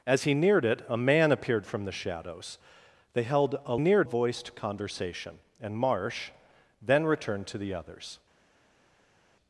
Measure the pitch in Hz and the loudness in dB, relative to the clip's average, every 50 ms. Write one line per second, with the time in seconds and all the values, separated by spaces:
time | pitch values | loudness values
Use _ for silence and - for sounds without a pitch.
0 | _ 127 131 131 - 151 139 143 165 196 208 180 127 110 120 - - - 120 117 | _ 2 2 2 4 2 2 4 4 4 4 4 4 2 0 0 -2 -4 -2 0
1 | 123 135 143 160 160 151 139 - - - 120 107 95 - - 107 101 98 90 - | 4 4 6 6 6 4 4 2 2 0 0 0 0 -4 -6 -6 -6 -6 -8 -6
2 | - 101 87 82 82 90 82 90 - - - - _ - - - - - _ _ | -6 -6 -6 -6 -8 -12 -12 -12 -14 -16 -16 -16 _ -20 -20 -20 -20 -20 _ _
3 | _ _ _ 123 117 110 147 143 143 131 139 131 - - 123 123 147 175 208 208 | _ _ _ -4 -2 2 2 2 2 2 0 -6 -4 -4 -2 2 4 4 4 4
4 | 156 - 117 120 120 120 117 - - - - - - 104 101 98 104 95 - - | 4 2 0 0 0 0 -2 -4 -12 -14 -12 -6 -6 -6 -4 -4 -6 -8 -6 -6
5 | 101 90 87 - - 87 82 - _ _ _ _ - 104 107 110 127 131 120 92 | -6 -6 -6 -8 -12 -12 -14 -18 _ _ _ _ -10 -8 -4 0 0 0 0 0
6 | 95 117 - - - - - - _ _ _ _ _ _ _ _ 107 101 135 151 | -2 -4 -6 -8 -12 -12 -16 -20 _ _ _ _ _ _ _ _ 0 2 2 4
7 | 160 156 156 151 - - 104 98 95 - - 104 101 98 92 85 80 - - - | 4 2 0 0 -2 -4 -4 -4 -6 -8 -8 -6 -6 -6 -6 -8 -8 -12 -18 -16
8 | - - - - _ _ _ _ _ _ _ _ _ _ _ _ _ _ _ _ | -16 -18 -18 -20 _ _ _ _ _ _ _ _ _ _ _ _ _ _ _ _
9 | _ _ _ _ _ _ _ _ _ | _ _ _ _ _ _ _ _ _